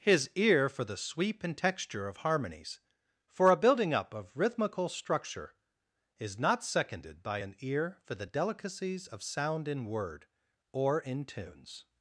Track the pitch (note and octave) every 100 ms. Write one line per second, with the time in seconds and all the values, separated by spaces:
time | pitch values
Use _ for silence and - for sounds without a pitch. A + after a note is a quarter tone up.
0 | - F3 C3 F3+ A3 D#3 C3+ - G#2+ G2
1 | - D#3 G3+ G#3+ F3 D#3 F#3 F#3 - G#2
2 | G2 F#2+ D#3 D#3 G#2 D#2 D#2 - _ _
3 | _ _ _ - F#3 F3 A3+ B3+ F#3+ B2+
4 | F#2+ G#2+ F#2+ C3 A3 - G#3 - F3+ -
5 | - D#3 - F#2+ D2+ _ _ _ _ _
6 | _ _ A2 G2 D#3 A#3+ - F3 D#3+ -
7 | - D#2+ G#2+ G#2 G2 G2 C3 C#3+ E3 F#3+
8 | - G#2 G2 C#3+ F#3+ G#3+ G3 - F#3+ F#3
9 | F3+ G#2+ - - D3+ D#3+ D3 C#3+ G#2+ A2
10 | F#2 D#2 - _ _ _ _ C3 C3+ D#3
11 | C3+ C3+ C#3 - E2 C#2+ B1 - - _